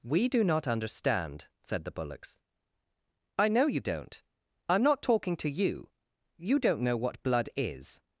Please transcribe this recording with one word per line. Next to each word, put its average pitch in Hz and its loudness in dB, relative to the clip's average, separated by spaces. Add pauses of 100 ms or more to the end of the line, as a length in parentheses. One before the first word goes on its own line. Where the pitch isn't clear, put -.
"We 160 2
do 240 2
not 160 2
understand," 110 -2 (140)
said 85 -4
the 78 -6
bullocks. - -10 (960)
"I 208 4
know 233 4
you 196 0
don't. 82 -6 (440)
I'm 190 2
not 277 4
talking 185 0
to 151 -4
you. 143 -2 (460)
You 196 0
don't 180 2
know 123 2
what 117 -4
blood 123 0
is." 73 -6 (180)